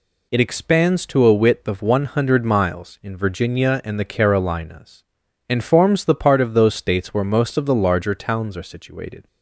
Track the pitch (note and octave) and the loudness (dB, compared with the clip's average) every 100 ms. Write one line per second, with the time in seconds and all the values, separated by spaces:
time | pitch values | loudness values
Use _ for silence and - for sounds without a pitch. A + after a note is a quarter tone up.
0 | _ _ _ A#2+ A#2+ - - D#3+ E3+ F3+ | _ _ _ -2 -2 -4 0 2 2 -2
1 | - C#3 A#2 G#2 A2+ - - G2 G#2+ B2+ | -2 4 4 6 4 2 -4 -4 0 0
2 | C#3+ D3 C3+ B2+ A#2 G#2 F#2 F2 E2+ - | 0 -4 0 0 2 0 0 -4 -16 -18
3 | G2+ F#2 G2 F#2 A#2+ B2 C3 C3 G#2+ G#2 | -16 -4 -4 -2 -4 0 -2 -2 -4 -6
4 | G2+ - G#2 G2 F#2 E2+ E2 - - - | -6 0 2 2 0 -4 -8 -16 -20 -20
5 | _ _ _ _ - B2 - E3 G3 G3+ | _ _ _ _ -6 -6 4 4 4 2
6 | - D3+ C#3+ C3+ A#2+ A2+ A2 - - F2+ | 0 0 2 2 2 4 2 2 -2 -4
7 | - G#2 G2 G#2+ A#2 - C#3+ B2 F#2 F2+ | -2 -6 -2 -2 -2 -4 -2 0 2 0
8 | G#2 G2 - A2+ A2 F2+ - F2 - F2 | -2 -6 -4 -6 -6 -10 -14 -18 -18 -14
9 | E2+ D#2+ _ _ | -14 -14 _ _